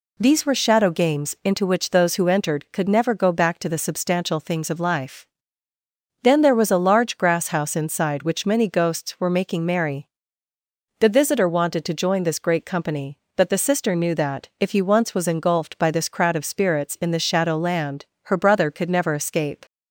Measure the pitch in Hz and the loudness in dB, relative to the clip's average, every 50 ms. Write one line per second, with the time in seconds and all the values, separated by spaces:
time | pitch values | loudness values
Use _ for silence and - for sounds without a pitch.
0 | _ _ _ _ 202 262 311 302 - 285 262 - - 233 214 220 214 185 160 - | _ _ _ _ 2 2 2 2 0 -2 -2 0 2 2 4 4 4 2 2 0
1 | 175 165 151 143 147 - - _ _ 202 196 - 202 180 185 175 - - - 185 | 0 0 0 -2 -4 -8 -10 _ _ -2 0 0 0 -2 -2 -2 -2 0 2 2
2 | 175 175 - - 180 175 180 202 - 170 151 143 - _ - - 180 196 202 220 | 2 2 0 0 2 2 2 0 0 -2 -4 -4 -6 _ -6 -4 0 2 2 2
3 | 240 254 226 180 196 185 170 170 175 165 170 _ - 165 165 156 - - 156 - | 2 0 0 2 0 0 2 2 0 0 0 _ -6 -6 -4 -4 -4 -6 -6 -6
4 | - - 180 175 175 - 165 156 _ - 170 160 156 - 160 165 175 175 175 147 | -2 -2 -2 -2 -2 -4 -4 -6 _ -4 -4 -4 -4 -6 -6 -4 -2 -2 -2 -4
5 | 131 123 - - - _ _ _ _ _ _ _ _ _ _ _ _ _ _ _ | -6 -10 -14 -20 -20 _ _ _ _ _ _ _ _ _ _ _ _ _ _ _
6 | _ _ _ _ - 240 277 302 302 285 254 226 226 - 202 180 180 185 202 226 | _ _ _ _ 4 4 4 6 6 6 6 4 4 2 2 2 4 4 4 4
7 | 240 233 - - - 175 170 170 - - - 156 147 147 - 165 151 156 - - | 2 0 -2 0 0 2 2 0 -2 -2 -2 -2 -2 -2 -2 -4 -4 -4 -2 -2
8 | 165 151 143 143 139 160 165 - - 196 214 233 233 190 - 180 170 170 165 - | -2 -2 -2 -2 -4 -4 -4 -2 -2 -2 0 0 0 0 0 0 0 0 -2 -4
9 | - - - _ 185 180 180 180 190 - - 170 165 175 175 180 165 151 139 139 | -8 -12 -6 _ -2 0 0 0 -2 -2 -4 -4 -2 -2 -2 -2 -2 -4 -4 -8
10 | 143 _ _ _ _ _ _ _ _ _ _ _ _ _ _ _ _ _ _ _ | -12 _ _ _ _ _ _ _ _ _ _ _ _ _ _ _ _ _ _ _
11 | 220 220 202 269 294 - 294 233 190 175 165 175 170 175 - 170 - - 160 - | 2 4 4 4 2 2 2 0 0 0 2 0 0 0 -2 -4 -4 -4 -6 -4
12 | - 180 196 190 180 170 151 - - 175 165 160 _ - 190 175 160 165 151 143 | -2 -2 -2 0 -2 -2 -4 -2 0 0 0 0 _ -4 -6 -4 -4 -4 -6 -6
13 | 139 139 143 _ _ _ _ - 185 - 202 185 - - 285 - - 220 180 170 | -8 -10 -14 _ _ _ _ 0 2 2 2 -2 0 0 0 0 0 -2 0 0
14 | 170 170 165 160 151 143 139 - - _ _ _ 196 - - 202 185 185 208 226 | 0 0 0 0 -2 -2 -4 -8 -12 _ _ _ -4 0 0 0 2 4 2 2
15 | 233 - - 190 165 175 165 165 - 180 175 170 160 - - _ 170 160 151 165 | 2 0 -4 -4 -2 -2 -4 0 0 0 0 0 -2 -4 -4 _ -2 0 0 -2
16 | 156 - - - 180 170 170 160 - - - - 196 185 160 147 143 - - _ | -4 -4 -2 -2 0 0 0 -2 -6 -6 -4 -2 0 0 0 -2 -2 -6 -6 _
17 | 175 170 165 165 - - - 165 165 170 160 156 170 175 180 170 151 143 139 143 | -4 -2 -2 -2 -2 0 0 0 0 0 -2 -2 -2 -2 -2 -2 -4 -6 -8 -10
18 | - _ _ _ _ - 202 175 - 196 214 208 170 151 - - 175 170 180 180 | -14 _ _ _ _ -4 -2 2 4 2 4 4 2 -2 -2 -4 -4 0 0 0
19 | 170 165 151 147 - - - 165 151 143 - _ - _ _ _ _ _ | 0 0 -2 -4 -6 -4 -4 -2 -4 -4 -6 _ -18 _ _ _ _ _